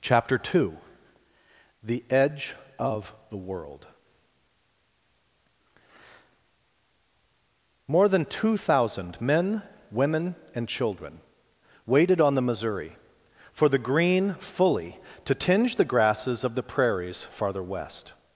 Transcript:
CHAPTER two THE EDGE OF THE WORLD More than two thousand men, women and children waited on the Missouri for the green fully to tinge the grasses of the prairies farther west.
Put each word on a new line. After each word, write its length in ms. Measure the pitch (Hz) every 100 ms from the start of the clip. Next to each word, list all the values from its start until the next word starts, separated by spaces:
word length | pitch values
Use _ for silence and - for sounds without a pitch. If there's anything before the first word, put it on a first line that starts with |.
CHAPTER 360 | - 120 - 127
two 380 | - 180 104 78 - - _ _ _ _ _ _ _ _
THE 200 | 107 120 -
EDGE 460 | 131 143 147 - - - -
OF 340 | 120 107 98 - _
THE 80 | 101
WORLD 480 | 92 92 76 71 - _ _ _ _ _ _ _ _ _ _ _ _ _ _ _ _ _ _ _ _ - - - _ _ _ _ _ _ _ _ _ _ _ _ _ _ _ _ -
More 200 | 160 202
than 180 | 185
two 320 | 147 - 220 220
thousand 640 | - 143 113 - 90 87
men, 400 | 123 156 185 220 - - _
women 460 | 104 143 156 175 170 -
and 120 | 120 117
children 520 | - 117 92 78 82 _ _ _ _ _ _
waited 340 | - 135 175 175
on 140 | 147
the 80 | 139
Missouri 540 | 123 110 110 98 80 - _ _ _ _ -
for 160 | - 151
the 80 | 135
green 560 | 117 147 175 185 196 170
fully 600 | - - 185 110 85 - - -
to 100 | -
tinge 400 | 135 - 196 240
the 100 | -
grasses 580 | 160 123 107 107 131 117
of 120 | 127
the 80 | 120
prairies 600 | - - 123 98 90 90
farther 400 | - - 101 95
west. 500 | 90 95 73 - - - _